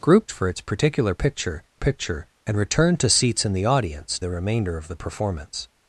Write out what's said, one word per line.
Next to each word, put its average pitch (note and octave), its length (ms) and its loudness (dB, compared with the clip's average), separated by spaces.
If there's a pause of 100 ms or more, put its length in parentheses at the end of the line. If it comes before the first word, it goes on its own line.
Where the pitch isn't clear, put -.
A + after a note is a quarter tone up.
Group G3 300 6
for - 160 -2
its F2+ 140 -2
particular A#2 520 0
picture - 600 -4
picture - 540 -2 (180)
and A2 80 -2
returned D#3 460 2
to B2+ 80 2
seats - 380 2
in G2+ 80 0
the F#2 100 0
audience G2+ 560 -2
the F2+ 100 -4
remainder F#2 480 -2
of D#2+ 120 -10
the E2+ 80 -10
performance. - 720 -6 (200)